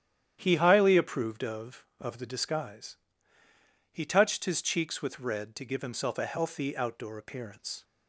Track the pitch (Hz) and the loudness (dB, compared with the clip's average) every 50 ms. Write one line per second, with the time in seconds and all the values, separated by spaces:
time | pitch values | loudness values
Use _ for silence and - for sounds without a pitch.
0 | _ _ _ _ _ _ _ _ - 185 175 143 165 175 190 208 202 196 190 175 | _ _ _ _ _ _ _ _ 2 2 4 6 8 8 8 8 8 8 6 6
1 | 156 - - 143 113 113 110 110 127 117 110 110 113 123 - - _ _ _ _ | 4 2 -2 -2 -2 -2 -4 -4 -6 -6 -6 -6 -10 -12 -16 -20 _ _ _ _
2 | - 120 110 117 123 110 131 120 - - 156 156 143 107 104 113 - - - _ | -8 -8 -8 -8 -10 -8 -6 -6 -4 -2 -2 -4 -4 -8 -14 -16 -18 -18 -18 _
3 | _ _ _ _ _ _ _ _ _ _ _ _ _ _ _ _ _ _ _ - | _ _ _ _ _ _ _ _ _ _ _ _ _ _ _ _ _ _ _ -8
4 | 156 - - 190 214 208 - - - 190 165 - - - - 170 160 160 - - | -6 2 4 4 4 4 2 -4 -4 -4 -4 -2 -4 -2 -2 -2 -2 -2 -4 -6
5 | - 131 - - 123 123 107 104 107 107 110 - 135 113 131 135 - 123 117 - | -6 -6 -6 -6 -4 -4 -4 -4 -4 -8 -12 -16 -8 -6 -6 -6 -4 -6 -6 -4
6 | - 127 - - 117 - - - 165 160 - - 139 135 143 135 123 117 - - | -4 -4 -2 -2 -6 -4 -2 -4 -4 -4 -4 -4 -4 -4 -2 -2 -4 -4 -4 -8
7 | 123 107 110 107 - - - 127 120 104 98 - - - - - _ _ _ _ | -10 -10 -10 -12 -12 -10 -10 -10 -10 -10 -12 -14 -12 -12 -12 -12 _ _ _ _
8 | _ | _